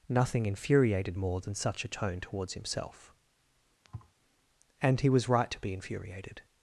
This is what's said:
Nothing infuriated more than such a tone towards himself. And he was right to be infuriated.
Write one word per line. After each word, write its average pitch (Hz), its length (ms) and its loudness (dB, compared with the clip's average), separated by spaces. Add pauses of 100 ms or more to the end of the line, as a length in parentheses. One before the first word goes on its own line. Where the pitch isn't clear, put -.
Nothing 123 360 2
infuriated 101 720 4
more 95 260 -2
than 101 120 -8
such - 320 -4
a - 20 -8
tone 92 320 -4
towards 95 340 -6
himself. - 600 -10 (1700)
And 135 200 2
he 139 80 4
was 127 220 4
right 120 220 2
to - 80 -8
be 101 140 -6
infuriated. 95 680 -10 (220)